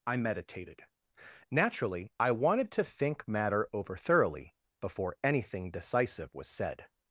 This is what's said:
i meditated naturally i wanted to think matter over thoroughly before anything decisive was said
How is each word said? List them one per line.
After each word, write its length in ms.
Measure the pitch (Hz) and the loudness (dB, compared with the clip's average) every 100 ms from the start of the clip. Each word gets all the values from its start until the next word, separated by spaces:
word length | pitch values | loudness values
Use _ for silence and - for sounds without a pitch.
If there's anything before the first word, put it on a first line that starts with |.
| - | -2
i 100 | 123 | 0
meditated 640 | 113 92 87 95 87 - - _ _ _ - - _ | 0 -2 -4 -12 -12 -16 -20 _ _ _ -20 -20 _
naturally 600 | 135 220 - 110 87 98 - | 2 2 0 -2 -2 -8 2
i 120 | 120 | 2
wanted 400 | 117 147 226 233 | 4 4 4 2
to 120 | - | 0
think 440 | 190 - 139 151 - | -2 0 0 0 -2
matter 420 | 107 104 104 - | 0 2 2 0
over 240 | 104 95 | -4 -6
thoroughly 600 | 95 - 170 101 73 - _ _ _ | -6 2 4 4 0 -12 _ _ _
before 360 | 95 - 92 - | -8 -4 -4 0
anything 460 | 135 143 - 95 90 | 0 0 -2 -8 -6
decisive 640 | 87 - 123 113 - 78 | -8 -2 0 0 -4 -10
was 140 | 69 67 | -12 -12
said 400 | - 90 64 - _ _ | -6 -6 -6 -16 _ _